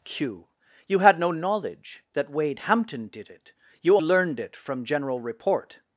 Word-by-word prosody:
Q. - - -7 0.4
You 195 0 +2
had 200 -2 +9
no 170 +1 +1
knowledge 190 +5 -5
that 145 -1 -2
Wade 145 -1 -3
Hampton 215 - 0
did 100 - -16
it; - - -24 0.3
you 195 +3 +6
learned 180 0 +2
it - - -10
from 130 -3 -7
general 135 -2 -2
report? 120 -1 -3
160 Hz, 160 wpm, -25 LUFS, 140-195 Hz, 0.4 s, had